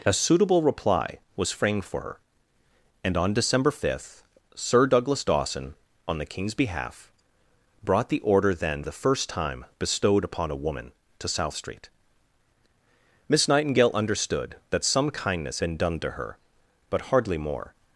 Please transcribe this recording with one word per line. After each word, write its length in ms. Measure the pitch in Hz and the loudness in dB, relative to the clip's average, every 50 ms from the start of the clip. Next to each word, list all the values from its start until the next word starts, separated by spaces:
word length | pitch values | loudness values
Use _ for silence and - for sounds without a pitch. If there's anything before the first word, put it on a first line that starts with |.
| - | 2
A 100 | 104 98 | 2 0
suitable 500 | - - - 160 175 208 190 190 175 156 | 2 4 4 6 4 6 6 4 4 4
reply 560 | 143 120 - - 107 95 85 57 - - - _ _ _ | 2 0 2 0 2 2 2 0 -4 -10 -14 _ _ _
was 160 | - 92 - | -4 -4 -4
framed 340 | - - - 104 104 101 95 | -2 0 0 0 0 -2 -4
for 160 | - - - | -4 -8 -8
her, 180 | - - - - _ _ _ _ _ _ _ _ _ _ _ _ _ _ _ _ - | -8 -8 -14 -16 _ _ _ _ _ _ _ _ _ _ _ _ _ _ _ _ -4
and 120 | 95 87 | -2 0
on 200 | 85 87 98 104 | 2 0 2 2
December 340 | 120 113 - - 127 131 147 | 0 0 2 0 2 2 0
fifth, 540 | - - - 73 65 67 - - - - _ _ _ _ _ _ _ | 0 0 -2 -2 -2 -4 -8 -16 -20 -20 _ _ _ _ _ _ _
Sir 320 | - - - - 120 135 | -10 -4 4 4 4 6
Douglas 360 | 135 131 123 123 139 139 - - | 6 4 2 4 2 -4 -2 0
Dawson, 520 | - 82 71 67 - - 67 65 67 - _ _ _ _ _ _ | 2 2 2 0 -2 -6 -8 -8 -10 -14 _ _ _ _ _ _
on 100 | - 82 | -6 -4
the 80 | 76 76 | -4 -4
King's 300 | - - - 95 107 110 | -8 -6 -6 -6 -6 -2
behalf, 560 | - 139 104 90 73 62 58 - - - _ _ _ _ _ _ _ _ _ _ _ _ _ _ _ - | -2 -2 -2 -2 -8 -8 -8 -12 -16 -20 _ _ _ _ _ _ _ _ _ _ _ _ _ _ _ 0
brought 260 | - 95 104 127 - | 2 2 2 2 0
the 100 | 160 - | -4 -2
Order 340 | - 110 101 98 98 101 92 | 2 4 4 6 4 4 0
then 280 | 82 87 78 73 71 | 0 -2 -4 -4 -4
the 100 | 71 78 | -6 -8
first 360 | - - - 135 135 - - - | -10 -2 0 0 0 0 -2 -6
time 360 | - - 80 73 65 62 62 _ _ | -4 -4 -4 -4 -6 -8 -14 _ _
bestowed 460 | _ 90 - - - - 104 101 101 - | _ -4 -4 -2 2 2 4 4 4 2
upon 260 | - - - 85 78 | -2 -4 -4 -4 -4
a 60 | 71 | -4
woman 380 | 69 71 80 73 64 57 62 _ _ _ _ _ | -4 -4 -6 -6 -6 -10 -14 _ _ _ _ _
to 100 | _ - | _ -6
South 260 | 90 - - 82 76 - | -6 -4 -2 -4 -4 -4
Street. 360 | - - - - - - - _ _ _ _ _ _ _ _ _ _ _ _ _ _ _ _ _ _ _ _ _ _ _ _ _ _ _ | -8 -12 -12 -14 -14 -20 -20 _ _ _ _ _ _ _ _ _ _ _ _ _ _ _ _ _ _ _ _ _ _ _ _ _ _ _
Miss 180 | - 143 151 - | 0 0 2 4
Nightingale 460 | - 143 147 151 147 127 127 120 117 - | 4 2 2 2 2 4 4 4 4 4
understood 640 | 107 107 107 104 - - - 92 71 62 62 - - _ _ | 0 0 0 0 -2 -2 -2 -2 -4 -4 -6 -12 -20 _ _
that 160 | - 87 - | -2 -2 0
some 240 | - - 135 139 151 | 0 0 0 0 0
kindness 500 | - - - 101 92 85 73 64 - - | -4 -4 -4 -2 -2 -2 -4 -6 -4 -4
been 180 | 90 85 82 | -4 -4 -2
done 220 | 80 90 85 82 78 | -2 -2 -2 -2 -2
to 120 | 73 67 | -4 -6
her, 280 | 65 - 62 53 53 _ _ _ _ _ _ _ _ _ _ _ | -6 -8 -12 -12 -12 _ _ _ _ _ _ _ _ _ _ _
but 200 | - - - - | -6 -6 -2 2
hardly 280 | 131 131 117 101 87 | 2 2 2 2 -4
more. 380 | 78 76 76 71 58 50 - _ _ _ _ _ | -2 -2 -4 -6 -6 -8 -12 _ _ _ _ _